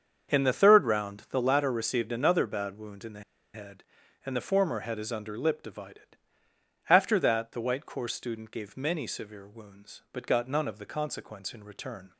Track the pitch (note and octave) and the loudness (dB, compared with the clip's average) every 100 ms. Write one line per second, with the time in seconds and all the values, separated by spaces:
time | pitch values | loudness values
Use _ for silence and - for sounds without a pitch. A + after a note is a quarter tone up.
0 | _ _ _ C#3+ C3+ - G3+ G#3+ C3+ G#2+ | _ _ _ 2 2 6 8 8 6 0
1 | G2+ G2+ - C3 B2 C#3 C#3 A#2 A2 B2 | 0 -8 -4 0 2 2 2 -2 0 -2
2 | A2 A#2+ D3 F3+ A#2 G#2 G2+ G2+ G#2+ G2+ | -2 0 2 2 0 -2 -6 -8 -12 -10
3 | A2+ G#2 G#2 _ _ A2 G2+ G2 _ _ | -12 -12 -16 _ _ -14 -14 -16 _ _
4 | _ _ - B2+ - G3 F3+ A2+ G2+ G#2+ | _ _ -4 -4 2 2 2 0 -2 -4
5 | A2 A2+ G#2 G#2+ D3+ D3+ A2 G2+ G2 G2 | -4 -6 -6 -2 -2 -2 -8 -10 -14 -16
6 | - _ _ _ _ _ _ _ - F3+ | -20 _ _ _ _ _ _ _ 6 6
7 | - G3+ C3 A2+ A2+ A#2+ A#2 C3+ - - | 6 4 4 2 -2 -4 -2 -2 -4 -6
8 | A#2+ - B2 A2+ A2 A#2 G#2 - C#3+ E3+ | -6 -6 -6 -6 -8 -8 -8 -6 -4 -2
9 | A2+ - G#2 G#2 G2+ A2 G#2 G2 G2+ - | -4 -8 -10 -12 -14 -16 -16 -20 -20 -20
10 | _ B2+ - A#2+ B2 D3 C#3 G2+ G#2 D3+ | _ -12 0 0 2 -2 -2 -6 -8 -4
11 | D3+ - - G2 G2 A2 G#2 G2+ - G#2 | -4 -6 -10 -12 -12 -12 -14 -10 -10 -10
12 | F#2+ | -12